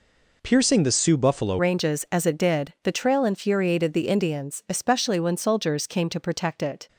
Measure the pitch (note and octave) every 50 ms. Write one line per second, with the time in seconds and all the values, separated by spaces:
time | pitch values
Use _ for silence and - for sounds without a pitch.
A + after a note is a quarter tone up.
0 | _ _ _ _ _ _ _ _ - - A#3+ C4 C4 - C#4+ G#3+ D3 B2+ - -
1 | - E3+ D#3+ C3+ A#2 C3+ C#3 - A2+ G2+ F#2+ F#2 F3 F3+ F3+ F3 - D#3 D3+ D3
2 | - _ - F3 D#3+ F3 D3+ D#3 F#3 F3 E3 D3 C#3+ - _ _ _ F#3+ F3 -
3 | - B3+ C4+ C#4 C4 G#3+ G3 - - G3+ G3+ G3 F#3+ F3+ F3 E3+ E3 D#3+ D#3 F3
4 | D#3 - G3 G3+ F#3 E3 D3+ C#3+ C#3 C#3+ - - _ - F#3+ - - - B3+ B3
5 | - - G3+ F3 E3 F3 F3 - - G#3+ A3 G#3+ - E3 D3 D3 - - - F#3+
6 | E3+ E3+ - E3 - F3 E3 - - E3 - - E3 C#3+ C3+ - - _ _